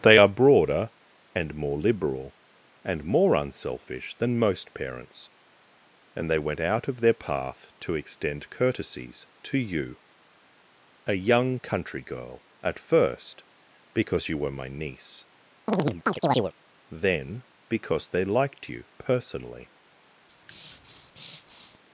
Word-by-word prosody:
They 110 - +13
are 100 -2 +12
broader 130 +8 +6 0.4
and 75 -4 -2
more 75 -1 -3
liberal 65 -2 -1 0.5
and - - -3
more - - +5
unselfish 70 -3 -4
than 120 0 +1
most 100 -7 +1
parents, 60 -2 -8 0.8
and 80 -1 -4
they 80 - +4
went 75 +1 -3
out 110 +8 +1
of 125 -4 -4
their 115 0 +7
path 65 - -6
to - - -3
extend 75 0 -5
courtesies 60 - -2 0.2
to 135 - -2
you, 80 - -3 1.1
a 105 - +1
young 120 +6 +3
country - - -5
girl 60 0 -12 0.2
at - - -2
first - - +2 0.5
because - - 0
you - - -1
were - - -2
my 65 -1 -9
niece, 70 -1 -6 1.7
then 90 - -1 0.3
because 115 -1 -1
they 90 - +1
liked 130 +8 0
you - - -10
personally. 65 - -3
80 Hz, 110 wpm, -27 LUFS, -, 1.7 s, They